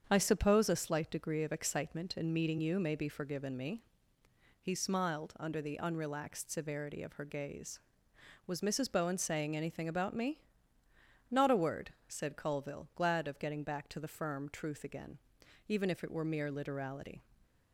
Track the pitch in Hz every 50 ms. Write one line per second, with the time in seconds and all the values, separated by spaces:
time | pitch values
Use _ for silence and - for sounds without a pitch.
0 | - - 202 196 - - 220 - - 202 202 214 214 - 170 - - - 170 156
1 | 160 - - 160 - 165 156 156 156 151 160 160 - - - 160 139 - - 165
2 | 175 190 - 175 165 160 165 165 165 160 160 160 156 160 175 202 185 151 156 151
3 | 156 147 - - 147 139 147 139 139 135 131 127 131 147 214 226 - _ _ _
4 | _ _ _ _ _ _ _ _ _ - _ _ _ 185 185 170 - - 190 185
5 | 185 175 156 151 156 - - - 156 160 156 156 143 147 147 - - 170 165 160
6 | 156 147 147 147 147 - - - - - - 170 147 151 147 147 147 147 151 -
7 | - - - - 147 147 151 147 143 143 - - - - - - _ _ _ _
8 | _ _ _ - - - - - _ - 180 156 190 202 208 - 262 - - 190
9 | 170 175 185 185 - - 165 151 151 151 156 151 156 165 - - 160 165 160 180
10 | 185 208 - 226 226 269 311 - - _ _ _ _ _ _ _ _ _ _ -
11 | - - - _ _ _ 240 262 277 269 254 196 165 151 117 69 - - - _
12 | _ _ - - - 147 139 - - 156 147 139 135 147 143 151 160 - _ -
13 | 175 170 170 165 151 151 139 - - 147 151 147 143 151 147 143 - - - 151
14 | 147 151 - - 165 156 143 139 143 151 - - - 156 143 - - 143 - 139
15 | 139 - - - _ _ _ _ - - - - _ - 214 202 196 185 165 -
16 | - - - 165 156 160 160 151 147 147 139 143 143 143 139 139 135 131 135 139
17 | 139 - - - - _ - _ - _ _ _ _ _